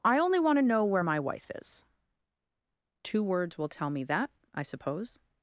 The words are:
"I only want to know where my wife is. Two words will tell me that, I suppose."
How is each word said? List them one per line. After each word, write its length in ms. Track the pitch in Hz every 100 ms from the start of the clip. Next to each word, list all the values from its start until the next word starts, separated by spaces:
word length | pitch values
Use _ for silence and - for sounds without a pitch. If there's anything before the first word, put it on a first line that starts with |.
"I 140 | 226 269
only 220 | 359 370
want 180 | 320 285
to 60 |
know 200 | 262 220
where 180 | 208 190
my 180 | 170 151
wife 320 | 135 - -
is. 300 | - - - _ _ _ _ _ _ _ _ _ _ _ _
Two 200 | - 214
words 340 | 202 180 175 -
will 120 | 151
tell 200 | - 147
me 140 | 143
that, 260 | 127 151 277 _ _
I 100 | -
suppose." 560 | 139 131 - 151 233 - _ _